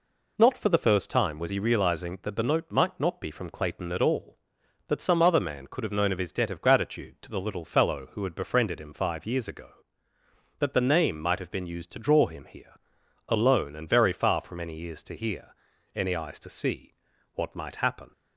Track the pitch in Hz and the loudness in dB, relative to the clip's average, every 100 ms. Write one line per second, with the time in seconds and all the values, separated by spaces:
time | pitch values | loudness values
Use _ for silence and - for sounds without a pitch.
0 | _ _ _ - 226 - 202 165 117 104 | _ _ _ 6 6 6 4 4 6 4
1 | - 127 92 76 85 98 110 113 92 85 | 4 2 2 0 -4 0 2 2 2 0
2 | 87 92 - 104 117 160 - 107 180 - | -4 -6 -6 -2 0 0 0 0 0 0
3 | 143 - 80 - 87 - 92 - 87 87 | -4 -2 -10 -8 -10 -4 -4 -4 -6 0
4 | 139 151 - _ _ _ _ _ _ 147 | 2 0 -6 _ _ _ _ _ _ -2
5 | - 170 170 170 85 71 69 - 110 101 | 0 4 4 4 -2 -8 -10 -6 -2 0
6 | 101 92 90 - 113 90 127 131 90 - | 0 0 -2 -2 -2 0 4 4 2 -8
7 | - _ - 104 101 95 80 139 98 73 | -14 _ -8 -4 -4 -6 -2 0 2 0
8 | 67 - 95 85 95 127 110 78 76 - | -8 -6 -6 -6 -2 0 0 -4 -10 -4
9 | 90 82 107 127 110 - - - _ _ | -4 -4 -4 -4 -4 -12 -18 -20 _ _
10 | _ _ _ _ _ _ 143 127 123 156 | _ _ _ _ _ _ -2 0 2 2
11 | 147 78 82 90 90 95 90 85 82 - | 2 -2 -2 -2 -4 -6 -6 -8 -8 -6
12 | 123 151 110 78 69 - - - _ _ | 2 4 4 -2 -14 -18 -20 -20 _ _
13 | _ _ - 107 120 120 73 76 85 120 | _ _ -2 2 4 4 0 -8 0 2
14 | 104 - 110 85 - 87 85 80 85 76 | 2 2 0 0 -2 -8 -8 -8 -8 -8
15 | - 80 113 78 - _ _ _ _ 110 | -10 -6 -6 -6 -10 _ _ _ _ -4
16 | 92 87 76 - - - 139 73 - _ | -2 -2 -4 -10 -6 -2 -2 -4 -12 _
17 | _ _ _ - 82 85 76 - 127 - | _ _ _ -6 -6 -6 -10 -2 -4 -4
18 | 65 _ _ | -20 _ _